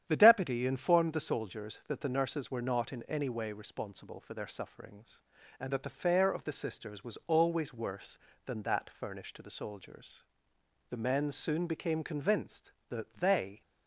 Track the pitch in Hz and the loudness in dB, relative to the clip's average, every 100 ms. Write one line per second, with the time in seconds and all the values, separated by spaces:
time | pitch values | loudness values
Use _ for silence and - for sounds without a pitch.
0 | _ 151 214 233 160 120 127 131 - 170 | _ 10 10 10 2 0 0 0 6 6
1 | 165 147 - 127 107 110 107 - - 135 | 6 -2 -2 -2 -2 -6 -8 -12 -8 -4
2 | 135 135 131 143 123 127 123 123 117 127 | 0 0 0 -2 -4 -4 0 0 0 -6
3 | - 151 139 117 110 104 101 - 104 - | -4 -2 -2 -2 -4 -6 -8 -6 -6 -8
4 | 101 98 - 110 104 - 104 - 107 104 | -12 -14 -10 -8 -6 -6 -8 -10 -16 -16
5 | 110 - _ _ - - 135 135 135 - | -18 -20 _ _ -20 -10 -4 -2 -4 -2
6 | 175 180 190 180 - - 131 - 110 101 | 2 4 4 2 -4 -4 -6 -6 -10 -10
7 | 123 104 - 160 170 165 147 117 107 98 | -10 -10 2 4 4 2 -4 -4 -4 -4
8 | - - - _ - 113 107 107 - - | -12 -18 -20 _ -6 -6 0 -2 -2 -10
9 | 110 98 - - 104 - 113 101 - - | -8 -6 -10 -12 -12 -8 -8 -8 -14 -18
10 | - - _ _ _ _ _ _ _ 117 | -18 -20 _ _ _ _ _ _ _ -4
11 | 117 135 147 139 - 156 170 160 170 160 | 0 2 0 -2 -2 -2 -2 -2 0 -2
12 | 151 151 147 202 - - - _ _ 117 | -2 -2 2 2 0 -14 -18 _ _ -8
13 | - - 185 175 95 101 _ _ | -8 0 2 2 0 -10 _ _